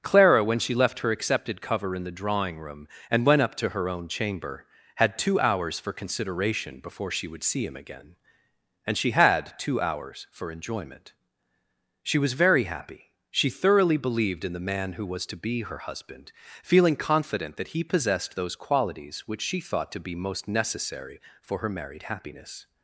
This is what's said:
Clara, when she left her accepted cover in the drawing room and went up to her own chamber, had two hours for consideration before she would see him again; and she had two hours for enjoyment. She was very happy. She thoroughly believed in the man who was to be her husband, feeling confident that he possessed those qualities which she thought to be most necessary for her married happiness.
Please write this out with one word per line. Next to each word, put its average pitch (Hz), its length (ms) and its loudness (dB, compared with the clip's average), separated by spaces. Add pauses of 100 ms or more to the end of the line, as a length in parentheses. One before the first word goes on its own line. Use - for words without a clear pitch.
Clara, 175 400 8
when 113 160 2
she 123 140 -2
left 120 260 2
her 117 120 0
accepted 113 500 -2
cover 101 340 -2
in 90 100 -4
the 90 60 -6
drawing 95 480 -2
room 73 280 -12 (240)
and 120 140 2
went 147 160 6
up 117 140 0
to 107 140 -2
her 92 180 -2
own 87 200 -4
chamber, 85 580 -6 (300)
had 113 220 4
two 196 220 0
hours 92 400 2
for 98 140 -6
consideration 95 880 -4
before 87 320 -8
she - 160 -4
would 80 160 -10
see 127 220 -2
him 71 100 -10
again; 69 400 -14 (680)
and 110 120 -2
she 127 140 0
had 107 480 4
two 131 200 -2
hours 76 520 -4
for 85 200 -8
enjoyment. 82 640 -10 (880)
She - 160 -2
was 135 160 2
very 160 300 4
happy. - 500 -10 (160)
She - 220 2
thoroughly 190 460 4
believed 113 460 0
in 90 100 -4
the 87 60 -6
man 95 340 -2
who 101 120 -6
was 90 220 -4
to 98 100 -10
be 117 240 -4
her 82 180 -8
husband, - 520 -12 (320)
feeling 175 320 6
confident 120 640 0
that 95 120 -6
he 165 140 -2
possessed 113 540 0
those 90 200 -4
qualities 78 720 -2
which 107 140 -6
she - 180 -4
thought 82 320 -4
to 98 80 -6
be 87 160 -6
most 95 320 -6
necessary 69 720 -4 (220)
for 98 180 -6
her 107 100 -4
married 80 340 -8
happiness. - 640 -12 (180)